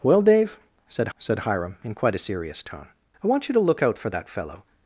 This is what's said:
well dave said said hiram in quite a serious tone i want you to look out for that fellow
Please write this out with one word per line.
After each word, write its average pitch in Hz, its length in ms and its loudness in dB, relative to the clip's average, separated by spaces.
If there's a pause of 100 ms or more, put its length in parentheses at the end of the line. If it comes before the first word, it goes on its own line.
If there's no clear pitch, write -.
well 180 200 4
dave 214 360 4 (280)
said 165 300 -4
said - 240 -2
hiram 92 440 -2
in 110 100 -8
quite 113 220 0
a - 80 -4
serious 82 380 -6
tone - 260 -14 (340)
i 196 60 -2
want 277 220 0
you - 20 -2
to 240 80 4
look 165 220 2
out 120 160 2
for - 100 -8
that 92 220 -8
fellow 78 340 -10 (220)